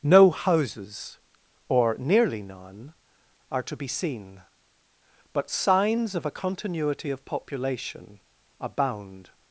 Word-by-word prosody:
No 190 +5 +10
houses, 130 - -2 0.5
or 115 -3 +4
nearly 185 - +3
none, 95 +7 -15 0.6
are - - 0
to - - -7
be 140 - -8
seen, 110 - -5 0.9
but - - -3
signs 210 +3 +2
of 170 - -3
a 150 - -1
continuity 165 -6 -3
of 135 -1 -5
population 125 -6 -6 0.4
abound. 100 -9 -4
135 Hz, 105 wpm, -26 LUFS, -, 0.9 s, No